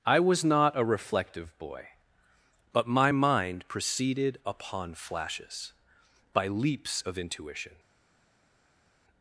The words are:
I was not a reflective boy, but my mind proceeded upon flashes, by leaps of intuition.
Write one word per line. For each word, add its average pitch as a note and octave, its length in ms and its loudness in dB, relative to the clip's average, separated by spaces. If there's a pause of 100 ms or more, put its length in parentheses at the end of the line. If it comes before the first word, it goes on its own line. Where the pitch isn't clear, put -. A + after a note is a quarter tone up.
I C3+ 140 6
was F3+ 240 4
not D3 320 6
a B2+ 80 2
reflective F#2+ 760 -2
boy, C#2 300 -12 (840)
but A#2 140 2
my C3 240 4
mind A#2+ 580 0
proceeded C3 800 -2
upon F#2+ 480 -8
flashes, - 800 -10 (580)
by F#2+ 160 0
leaps B2 540 -2
of F#2 180 -8
intuition. E2+ 560 -10 (1500)